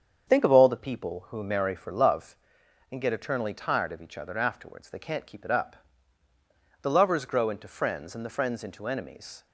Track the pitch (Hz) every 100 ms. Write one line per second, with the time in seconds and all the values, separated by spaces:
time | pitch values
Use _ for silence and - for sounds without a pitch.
0 | _ _ _ 269 170 131 131 120 - 120
1 | 87 87 - 113 101 101 95 92 - 95
2 | 127 80 - _ _ _ _ _ _ 131
3 | 127 110 - 131 107 - - 131 85 82
4 | 82 - 76 101 120 - - 50 - -
5 | - 156 - - - 120 - - _ _
6 | _ _ _ _ _ _ _ _ 139 151
7 | 196 160 131 127 113 98 98 - 123 82
8 | 80 117 113 - 127 117 104 - 107 131
9 | 73 - - - _